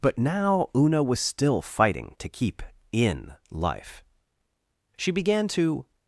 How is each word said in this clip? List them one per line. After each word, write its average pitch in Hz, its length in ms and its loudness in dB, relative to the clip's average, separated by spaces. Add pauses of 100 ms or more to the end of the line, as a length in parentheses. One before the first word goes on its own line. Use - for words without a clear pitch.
But 139 180 2
now 190 580 0
Una 151 280 4
was 123 160 0
still 139 420 0
fighting 73 580 -2
to - 100 -10
keep - 340 -2 (280)
in 101 420 0 (180)
life. 80 520 -6 (960)
She - 140 -2
began 202 380 0
to 160 400 0 (180)